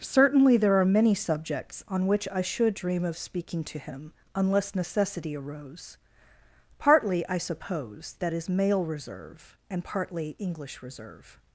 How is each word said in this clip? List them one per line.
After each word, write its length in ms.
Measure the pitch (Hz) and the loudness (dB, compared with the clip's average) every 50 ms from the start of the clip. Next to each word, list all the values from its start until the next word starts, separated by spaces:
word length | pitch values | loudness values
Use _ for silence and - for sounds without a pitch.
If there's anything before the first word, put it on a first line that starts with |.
| - | -12
Certainly 540 | - - 262 269 269 285 277 269 269 247 | 2 4 6 6 6 8 6 8 8 8
there 220 | 214 214 202 196 190 | 6 6 6 6 6
are 60 | 185 | 6
many 280 | 185 196 208 226 226 202 | 6 6 6 6 4 4
subjects 720 | - - - 156 156 160 - - - - - - - - | 2 0 -2 -2 -2 0 -4 -4 -4 -6 -10 -18 -20 -10
on 200 | - 196 185 185 | -4 -2 0 2
which 200 | 190 202 202 - - | 2 0 0 0 -4
I 100 | 196 185 | -4 -4
should 380 | 180 - - - 233 226 196 | -4 -4 0 0 0 0 0
dream 300 | - - 180 180 175 175 | -2 -4 -2 -2 0 -2
of 140 | 170 160 | -2 -4
speaking 460 | - - - - 175 170 - - 165 156 | -6 -12 -6 -6 -8 -6 -4 -6 -6 -6
to 120 | - - | -6 -8
him 360 | 147 - - 131 135 151 156 _ _ _ _ _ | -10 -10 -10 -12 -12 -14 -16 _ _ _ _ _
unless 400 | 196 190 190 196 202 196 - - | 0 0 2 2 2 0 0 -4
necessity 640 | 185 175 - - 208 202 - - 170 151 151 147 | -4 -4 -2 0 0 0 0 -2 -8 -6 -6 -6
arose; 640 | 143 135 143 147 147 147 135 147 - - - - _ _ _ _ _ _ _ - _ _ _ _ _ _ _ - | -6 -8 -8 -10 -10 -12 -14 -16 -16 -18 -18 -20 _ _ _ _ _ _ _ -20 _ _ _ _ _ _ _ -20
partly, 480 | _ - 285 302 - - 208 185 170 - | _ 6 6 6 6 6 2 0 0 -2
I 100 | - 180 | -2 -4
suppose, 760 | 175 - - 165 - - - 190 156 127 107 104 147 160 - - _ | -4 -4 -6 -8 -8 -6 -6 -6 -6 -6 -8 -12 -14 -16 -16 -8 _
that 120 | 180 170 | -4 -2
is 160 | 160 165 165 | -2 -2 -2
male 380 | - 180 190 196 196 202 196 175 | -2 0 2 2 2 2 2 0
reserve, 720 | 160 156 147 - 123 101 92 80 78 - 160 - - _ _ _ _ | -2 -4 -6 -8 -12 -12 -12 -12 -14 -16 -18 -20 -20 _ _ _ _
and 140 | 196 175 - | -8 -8 -6
partly 540 | - - 196 175 - 180 170 156 156 - _ | -4 -4 -4 -4 -4 -6 -6 -6 -6 -8 _
English 420 | 208 180 170 156 147 135 - - | -6 -6 -6 -6 -10 -12 -12 -14
reserve. 580 | - 123 - - 110 104 80 82 - - - _ _ _ | -14 -14 -14 -14 -16 -16 -18 -20 -20 -20 -20 _ _ _